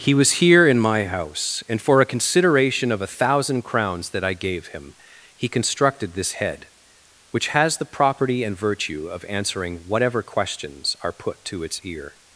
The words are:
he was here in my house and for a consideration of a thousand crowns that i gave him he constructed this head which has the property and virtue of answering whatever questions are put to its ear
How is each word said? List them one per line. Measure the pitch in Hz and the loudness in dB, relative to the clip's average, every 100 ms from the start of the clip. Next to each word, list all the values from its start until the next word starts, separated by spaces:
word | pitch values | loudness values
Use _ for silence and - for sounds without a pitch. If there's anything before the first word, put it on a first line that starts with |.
he | - | 4
was | 139 135 - | 4 4 4
here | 175 175 160 | 6 8 8
in | 123 | 6
my | 110 107 | 4 2
house | 98 92 78 76 - - - | 0 -4 -6 -8 -8 -8 -6
and | 107 | -4
for | - 135 | 4 4
a | 131 | 4
consideration | 123 - 175 180 139 135 - 123 | 0 2 4 4 4 2 0 -2
of | 107 | -2
a | 98 | -4
thousand | - 127 143 135 131 | -2 2 2 0 -4
crowns | - 117 104 87 87 | -2 0 0 -4 -6
that | 101 | -4
i | 95 | -4
gave | 95 95 90 73 | -2 -4 -6 -10
him | 78 71 - - - - | -16 -16 -20 -20 -20 -20
he | _ 123 | _ -4
constructed | 123 110 - 139 - 98 | -2 -2 0 0 0 -8
this | 92 90 | -6 -6
head | - 98 71 - _ _ _ _ _ _ | -4 -6 -6 -16 _ _ _ _ _ _
which | 120 - | -6 0
has | 147 160 156 | 2 0 -2
the | |
property | 147 - 139 135 131 123 | -8 0 0 2 -2 0
and | 110 92 | -2 -2
virtue | 104 101 - 76 | -4 -4 -6 -8
of | 80 87 | -8 -10
answering | - 101 101 98 87 85 | -6 -4 -4 -4 -6 -8
whatever | 85 110 123 117 | -4 0 2 0
questions | - - 98 - 76 71 - - | -4 -4 -2 -6 -12 -6 -6 -4
are | - | -6
put | - 110 - | -6 -8 -8
to | - 92 | -12 -10
its | 80 - | -8 -10
ear | 92 80 71 - _ | -10 -12 -14 -18 _